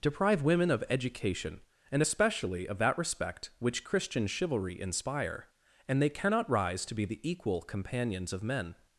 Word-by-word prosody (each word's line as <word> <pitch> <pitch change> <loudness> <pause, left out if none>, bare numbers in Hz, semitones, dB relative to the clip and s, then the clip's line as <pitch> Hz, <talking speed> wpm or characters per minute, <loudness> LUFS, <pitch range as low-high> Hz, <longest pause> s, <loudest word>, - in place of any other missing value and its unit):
Deprive 195 +6 +3
women 170 +3 +5
of - - +2
education, 125 -7 -2 0.3
and 140 +2 +3
especially 155 - +2
of 105 -1 -6
that - - +4
respect - - -3
which 120 0 0
Christian 185 - 0
chivalry 95 - -2
inspire, 90 -2 -3 0.4
and 135 +1 +3
they 145 - +6
cannot 200 +9 +1
rise 95 -7 +1
to 115 - -8
be 110 -2 -1
the 110 +2 -5
equal 170 - -1
companions 95 0 -4
of 95 - -5
men. 110 -8 -3
120 Hz, 160 wpm, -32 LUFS, 95-155 Hz, 0.4 s, they